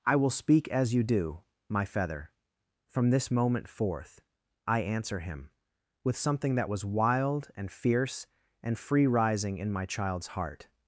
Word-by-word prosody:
"I 130 +4 +5
will 140 -1 +4
speak 150 +4 +4
as 130 -2 +1
you 125 -1 +4
do, 90 -8 -1 0.3
my 100 -1 0
feather, 80 -7 -4 0.6
from 125 -2 +2
this 130 +1 +3
moment 120 -1 +1
forth," 95 - -5 0.5
I 115 +1 +3
answer 110 -1 -3
him 75 -5 -10 0.5
with 125 -2 0
something 140 -2 0
that 120 -5 0
was 100 0 -4
wild 130 +7 +1
and 100 -1 -8
fierce 125 +4 0 0.4
and 115 -1 -3
free 145 -1 +4
rising 110 -5 +2
in 105 +3 -4
my 95 -2 -2
child's 95 -2 -4
heart. - - -7
110 Hz, 160 wpm, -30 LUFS, 100-130 Hz, 0.6 s, I